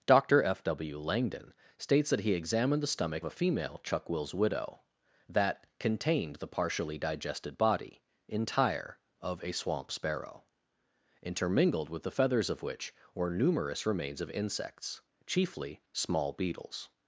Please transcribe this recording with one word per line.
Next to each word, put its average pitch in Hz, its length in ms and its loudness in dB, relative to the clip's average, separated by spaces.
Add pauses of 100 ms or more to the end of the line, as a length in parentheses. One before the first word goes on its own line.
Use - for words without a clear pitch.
Doctor 139 340 8
F 95 220 0
W 76 340 -2
Langdon 90 560 -2 (240)
states 143 320 2
that 117 120 2
he 104 120 2
examined 113 480 2
the 147 60 -2
stomach 80 380 -2
a 78 60 -2
female 127 520 -2
Chuck - 260 -4
will's 78 260 -2
widow 92 440 0 (500)
that 98 380 0 (140)
"contained 110 560 0
the 78 120 -10
partially 82 480 -2
digested 73 640 -6
body, - 420 2 (280)
entire, 107 680 -2 (220)
of 90 220 -4
a 87 100 -4
swamp 76 380 -4
sparrow, - 520 -6 (800)
intermingled 90 680 2
with 80 140 -6
the 95 80 -4
feathers 127 400 2
of 80 120 -4
which 67 320 -8 (200)
were 90 160 0
numerous 92 560 0
remains 78 340 0
of 85 100 -4
insects, - 680 -6 (260)
chiefly 76 540 -2 (120)
small 73 400 0
beetles." - 580 -4 (160)